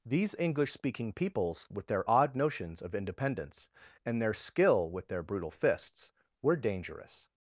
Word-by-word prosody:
These 160 - +1
English 150 -5 +1
speaking 120 -5 -4
peoples 165 - -2
with - - -8
their - - -1
odd 145 -1 +6
notions 130 - -1
of 90 - -7
independence 130 +7 -4 0.4
and 115 -1 0
their 110 -1 +2
skill 85 - +4
with 95 +1 -8
their 90 -2 -3
brutal 90 -1 -5
fists - - -1 0.3
were - - +5
dangerous. 100 - -5
115 Hz, 150 wpm, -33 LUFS, 90-145 Hz, 0.4 s, odd